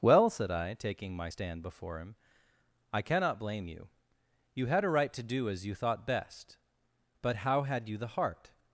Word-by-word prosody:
"Well," 230 Hz, -, +10 dB
said 100 Hz, -, -3 dB
I, 85 Hz, +3 st, -1 dB
taking 100 Hz, -4 st, -5 dB
my 85 Hz, -1 st, -5 dB
stand 85 Hz, -1 st, -6 dB
before 85 Hz, -2 st, -9 dB
him, 95 Hz, +7 st, -13 dB, 0.8 s
"I -, -, +2 dB
cannot -, -, +2 dB
blame 105 Hz, -4 st, -5 dB
you. 80 Hz, -, -13 dB, 0.6 s
You 130 Hz, -1 st, -1 dB
had 190 Hz, +7 st, +4 dB
a -, -, +3 dB
right 145 Hz, -4 st, +4 dB
to 125 Hz, -, -7 dB
do 120 Hz, 0 st, -1 dB
as 95 Hz, -1 st, -5 dB
you 105 Hz, -1 st, -4 dB
thought 115 Hz, +2 st, -1 dB
best; -, -, -3 dB, 0.6 s
but 120 Hz, 0 st, +1 dB
how 135 Hz, +2 st, +3 dB
had 125 Hz, -5 st, -2 dB
you 105 Hz, -, -4 dB
the 120 Hz, +2 st, -6 dB
heart? -, -, -2 dB
105 Hz, 190 wpm, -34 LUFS, 90-125 Hz, 0.8 s, Well